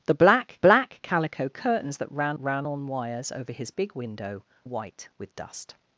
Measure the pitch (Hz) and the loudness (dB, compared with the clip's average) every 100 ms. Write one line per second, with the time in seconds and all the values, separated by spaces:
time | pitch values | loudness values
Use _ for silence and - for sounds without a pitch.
0 | - 147 180 240 - - 180 247 254 - | 0 6 8 8 0 4 8 8 4 -12
1 | - 175 156 - 135 - 254 233 143 139 | -2 0 0 -4 -6 -4 -2 -2 -4 -8
2 | - 143 147 151 135 139 147 143 139 131 | -8 -4 -4 -2 -4 -4 -4 -6 -6 -6
3 | 120 120 139 - 123 120 120 - 202 139 | -6 -6 -8 -10 -10 -10 -8 -6 -6 -6
4 | 120 107 101 101 _ _ 127 120 101 - | -10 -8 -10 -10 _ _ -10 -8 -8 -16
5 | - _ 101 - - - - - _ | -20 _ -14 -12 -14 -14 -18 -20 _